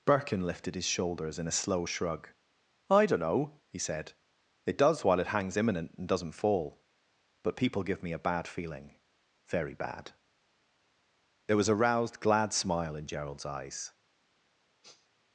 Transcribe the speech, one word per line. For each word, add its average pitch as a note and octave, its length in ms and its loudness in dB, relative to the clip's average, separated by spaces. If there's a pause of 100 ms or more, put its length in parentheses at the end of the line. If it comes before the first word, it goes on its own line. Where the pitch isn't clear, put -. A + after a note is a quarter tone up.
Birkin C#3 380 2
lifted E2+ 320 -4
his F#2 100 -4
shoulders D#2+ 520 -2
in E2 100 -4
a E2 60 -4
slow F2+ 340 0
shrug. E2+ 460 -4 (580)
"I G3+ 200 8
don't F2 180 2
know," B2+ 420 0
he F#2 120 -10
said. D#2 340 -6 (500)
"It F#2 140 -2
does D3 260 4
while F#2 160 6
it - 140 -2
hangs F#2+ 240 -2
imminent G2+ 400 0
and F2+ 100 -8
doesn't F2 300 -2
fall. F#2 460 0 (580)
But F2+ 140 -2
people B2 280 0
give F#2 200 -4
me E2+ 80 -4
a D#2+ 160 -4
bad F2 200 -2
feeling, D2+ 520 -10 (460)
very D2+ 280 -2
bad." - 380 -10 (1400)
There G#2+ 80 4
was G2+ 120 4
a G#2+ 80 4
roused A#2 440 2
glad G#2+ 320 4
smile E2+ 440 -2
in D2+ 100 -8
Gerald's D2 400 -8
eyes. C#2 480 -10 (1400)